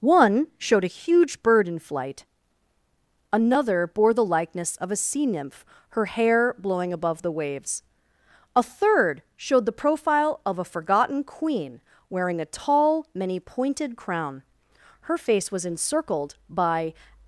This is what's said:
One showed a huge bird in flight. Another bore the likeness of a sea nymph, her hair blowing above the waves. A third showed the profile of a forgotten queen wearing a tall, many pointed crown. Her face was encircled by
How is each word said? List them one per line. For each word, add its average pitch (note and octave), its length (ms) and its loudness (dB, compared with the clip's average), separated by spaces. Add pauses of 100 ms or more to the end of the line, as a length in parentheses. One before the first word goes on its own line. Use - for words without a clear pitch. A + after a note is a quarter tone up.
One C4 460 6 (100)
showed G3+ 260 2
a F3+ 140 -6
huge E4+ 460 2
bird A3 240 4
in E3+ 120 -6
flight. C3+ 460 -8 (1040)
Another A3+ 600 2
bore A3 200 4
the A3+ 120 2
likeness E3+ 520 -4
of F#3 140 -8
a G#3 40 -2
sea C#4 320 -4
nymph, D3 380 -6 (240)
her G#3+ 160 -2
hair A#3 520 0
blowing F3+ 360 -4
above E3 280 -4
the F3 100 -4
waves. C#3+ 520 -6 (720)
A B3 80 4
third C4 580 0 (140)
showed B3+ 300 0
the - 80 -2
profile D4+ 720 0
of G3 120 -4
a F3+ 80 -4
forgotten G3+ 580 0
queen F#3 580 -6 (280)
wearing F3+ 300 -2
a D#3 60 -4
tall, D4+ 680 0
many F#3 260 -4
pointed C4 580 -6
crown. D3+ 440 -6 (600)
Her E4+ 160 -4
face G#3 340 -2
was F3+ 140 -6
encircled E3+ 720 -4 (140)
by E3 440 -2 (360)